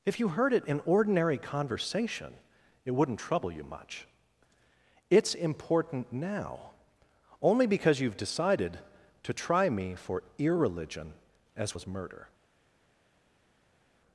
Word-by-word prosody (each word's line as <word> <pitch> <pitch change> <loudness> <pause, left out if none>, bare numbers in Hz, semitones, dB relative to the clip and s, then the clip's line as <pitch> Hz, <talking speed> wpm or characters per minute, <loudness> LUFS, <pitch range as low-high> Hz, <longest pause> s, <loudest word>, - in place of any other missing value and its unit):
If 200 +3 -1
you 230 -3 +2
heard 245 - +2
it - - +3
in 145 -1 -1
ordinary 175 -5 +4
conversation 145 - -4 0.5
it 125 - -3
wouldn't 150 +6 +1
trouble 170 - -2
you 75 -2 -12
much. 70 - -13 1.0
It's - - +6
important 160 -5 -2
now 175 +12 -6 0.7
only 255 0 +5
because 165 - +4
you've 125 -7 -2
decided - - 0 0.4
to - - -4
try 180 +3 +2
me 95 -5 -4
for 90 +1 -6
irreligion 85 - -1 0.4
as 105 -4 -5
as 85 +1 -12
murder." 95 -2 -10
150 Hz, 115 wpm, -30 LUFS, -, 1.0 s, It's